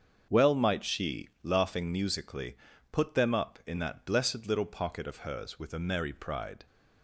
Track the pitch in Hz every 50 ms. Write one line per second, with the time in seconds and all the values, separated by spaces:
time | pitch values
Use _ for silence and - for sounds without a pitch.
0 | _ _ _ _ _ _ 104 113 135 147 147 135 120 107 98 - - - - -
1 | 98 80 65 52 - - _ _ - 85 90 95 92 - - 90 87 85 87 92
2 | 98 98 - - - - - 67 65 62 - _ - - - - _ _ - 151
3 | 156 - - 131 123 117 120 107 - - - - - - 85 87 85 73 - -
4 | _ - 101 123 127 - - 117 113 98 107 101 101 87 - - 90 85 - -
5 | 76 71 - - - 80 69 58 53 - - - 78 - - 82 85 90 92 87
6 | 82 73 69 - - - 76 64 53 52 50 50 - _ _ _ _ _ _ _